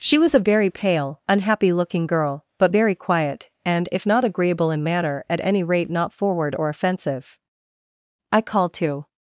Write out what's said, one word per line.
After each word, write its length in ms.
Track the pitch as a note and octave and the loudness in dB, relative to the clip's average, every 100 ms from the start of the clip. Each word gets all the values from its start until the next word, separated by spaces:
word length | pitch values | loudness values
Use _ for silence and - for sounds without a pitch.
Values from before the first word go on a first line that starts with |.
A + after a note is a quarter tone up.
She 140 | - D4+ | 2 4
was 160 | E4 | 4
a 60 | C4+ | 4
very 320 | G3+ G#3+ G3 | 4 2 0
pale, 500 | - G3+ E3 C#3 D3 - | 0 0 0 -2 -6 0
unhappy 460 | G3 G3 G#3+ F#3+ | 0 2 2 2
looking 340 | F3 F3 F3 E3 | 2 0 -2 0
girl, 380 | E3 D3 C#3+ _ _ | 0 0 -4 _ _
but 140 | F#3 | 2
very 260 | G3+ A3 | 4 0
quiet, 540 | F3+ - E3+ D3 C#3 - _ | -2 -2 0 0 -6 -14 _
and, 240 | F3+ E3+ F3 | -2 -2 -2
if 120 | F3 G3+ | -2 0
not 200 | A3+ A3+ | 0 0
agreeable 440 | F3+ F3+ E3+ D#3+ | 0 0 0 0
in 140 | D#3 | 0
manner, 400 | D#3 F3 E3 C#3 - | -2 -2 -2 -6 -4
at 100 | E3+ | -4
any 240 | - G3 | 0 0
rate 260 | E3+ F3 E3+ | 0 -2 0
not 220 | E3+ E3+ | -4 -4
forward 420 | _ G3+ F3 D3 C#3 | _ -2 -2 -2 -2
or 100 | D3+ | -4
offensive. 720 | D3 F#3 F#3 - C3 - - _ _ _ _ _ _ _ _ _ | -2 -4 -2 -4 -6 -10 -20 _ _ _ _ _ _ _ _ _
I 100 | G#3+ | -2
called 320 | A3 G#3 F3 | 0 -2 -2
to 320 | - D#3+ C#3+ - _ | -2 -4 -4 -10 _